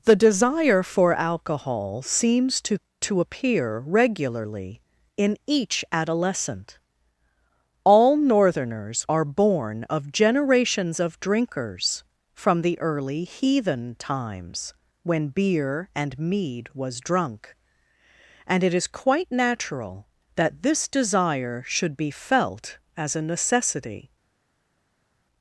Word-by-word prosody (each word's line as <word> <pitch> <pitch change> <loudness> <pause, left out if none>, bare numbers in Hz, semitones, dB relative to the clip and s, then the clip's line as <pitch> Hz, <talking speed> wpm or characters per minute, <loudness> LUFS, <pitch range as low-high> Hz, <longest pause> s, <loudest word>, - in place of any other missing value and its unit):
The 225 - +9
desire 225 - +5
for 180 -1 +3
alcohol 135 -11 -4
seems 245 - +2
to 205 -4 -2 0.2
to 190 -4 +1
appear 165 - -1
regularly 120 - -1 0.3
in 205 0 +1
each 275 - 0
adolescent. 165 - -2 1.0
All 225 +9 +8
northerners 150 - +2
are 160 +1 +2
born 145 - 0
of 145 -2 -4
generations 220 - +3
of 170 -1 -3
drinkers 185 - -2 0.3
from 170 -2 +2
the 175 0 -1
early 150 0 -3
heathen 180 - -1
times, 110 -11 -7 0.3
when 155 -4 -1
beer 160 -1 -1
and 145 -2 -5
mead 160 - -4
was 130 -2 -7
drunk, 165 - -3 0.9
and 185 +1 +1
it 185 -1 +2
is 180 - +1
quite 275 +5 0
natural 145 - -2 0.3
that 160 -3 0
this 300 +2 +1
desire 165 - 0
should 170 -7 -1
be 150 0 -3
felt 145 - -2 0.2
as 150 -1 -3
a 160 - -3
necessity. 155 - -1
165 Hz, 105 wpm, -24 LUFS, 130-210 Hz, 1.0 s, The